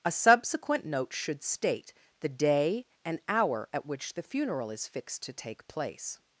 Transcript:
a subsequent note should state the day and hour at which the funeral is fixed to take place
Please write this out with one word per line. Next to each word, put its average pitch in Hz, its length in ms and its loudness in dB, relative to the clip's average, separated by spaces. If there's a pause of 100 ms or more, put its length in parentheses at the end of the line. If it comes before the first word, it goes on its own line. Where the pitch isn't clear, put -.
a 175 80 2
subsequent 247 720 4
note 135 300 -4
should - 300 -4
state - 500 -2 (280)
the 151 80 -2
day 147 580 2 (180)
and 165 220 -4
hour 165 440 0
at 143 140 -4
which 139 300 -8
the - 80 -6
funeral 165 480 -4
is 110 160 -8
fixed - 360 -8
to 120 100 -10
take - 340 -12
place - 540 -8 (200)